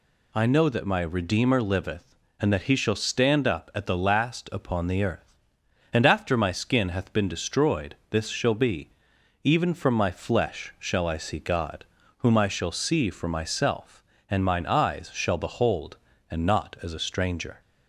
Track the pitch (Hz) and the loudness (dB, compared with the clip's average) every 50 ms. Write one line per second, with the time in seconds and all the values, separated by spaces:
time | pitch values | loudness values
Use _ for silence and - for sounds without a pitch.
0 | _ _ _ _ _ _ _ 110 113 120 131 156 165 151 120 104 82 98 95 90 | _ _ _ _ _ _ _ 0 2 4 4 4 4 4 0 -2 -2 0 0 0
1 | 87 82 85 90 87 85 107 107 123 127 131 127 113 98 98 92 82 80 76 82 | 0 0 -2 -4 0 2 2 2 4 4 2 2 2 2 0 0 0 -4 -10 -10
2 | _ _ _ _ _ _ _ _ - 104 104 92 - - 135 127 - 117 101 - | _ _ _ _ _ _ _ _ 2 2 2 2 2 0 0 0 2 -2 -2 -2
3 | - - - - 127 139 147 147 131 123 87 80 - - - 104 98 - 92 90 | -4 -4 2 2 4 4 4 2 2 0 -2 -2 -6 -8 -10 -8 -4 -2 -2 0
4 | 92 98 101 107 117 123 120 - - - - 101 _ - - 87 85 90 92 95 | 2 2 2 2 0 -2 -8 -14 -12 -10 -10 -10 _ -4 -4 -2 -2 0 0 0
5 | 101 95 80 - _ _ _ _ _ _ _ _ _ _ _ _ _ _ - 117 | 0 -2 -2 -6 _ _ _ _ _ _ _ _ _ _ _ _ _ _ 2 4
6 | 117 147 196 220 - - 135 117 104 95 87 - - _ 131 120 98 90 87 92 | 6 6 4 4 2 0 2 2 2 0 0 -4 -4 _ 0 0 0 0 -2 -6
7 | - - _ 110 101 90 85 - - - - 135 147 156 104 76 73 71 - _ | -6 -2 _ 0 0 0 -2 -6 -8 -2 0 2 2 2 0 -2 -6 -12 -16 _
8 | _ _ - 110 107 - - - - 120 110 107 131 120 92 73 67 _ _ _ | _ _ -2 -2 -2 -2 -6 0 0 0 2 2 0 0 0 -4 -8 _ _ _
9 | _ _ _ _ _ _ _ _ _ 131 156 170 170 175 165 - - 139 120 110 | _ _ _ _ _ _ _ _ _ 2 4 4 2 0 -2 0 0 2 2 4
10 | 101 95 87 - - - 117 107 82 - - - - - - _ - - - 95 | 2 0 -2 -6 -4 2 2 2 2 0 -4 -14 -16 -16 -18 _ -6 -2 -2 0
11 | 87 85 80 82 - - - 76 - - 87 85 78 73 73 - - _ _ _ | 0 0 -4 -4 -6 -8 -10 -8 -4 -2 -2 -2 -2 -4 -10 -16 -18 _ _ _
12 | _ _ _ _ - 120 110 110 104 98 - - 98 87 - - - - 170 165 | _ _ _ _ 2 4 4 4 4 2 -2 -4 -4 -4 -4 -4 -4 -2 0 0
13 | 127 92 - - - 85 82 80 80 - - - 143 127 92 - - - - - | 0 -2 -4 -6 -6 -4 -4 -4 -4 -6 -4 -2 -2 -2 -2 -4 -10 -20 -20 -20
14 | _ _ _ _ _ _ 101 98 95 95 90 87 82 - 110 151 143 95 73 76 | _ _ _ _ _ _ 0 0 2 2 0 0 0 0 0 2 2 0 -2 -6
15 | 80 - - - - - 92 80 - 85 - - 123 120 101 80 73 78 - _ | -12 -12 -8 -4 -2 -2 -2 -2 -2 -6 -2 0 0 0 0 -2 -6 -12 -16 _
16 | _ _ _ _ _ _ 87 82 82 90 107 95 - - - - - 87 80 78 | _ _ _ _ _ _ -6 -2 0 2 2 0 0 -6 -16 -12 -10 -10 -8 -6
17 | - - - - 92 92 87 80 - - - - _ _ _ _ _ | -8 -6 -2 -2 -2 -2 -2 -6 -8 -12 -14 -18 _ _ _ _ _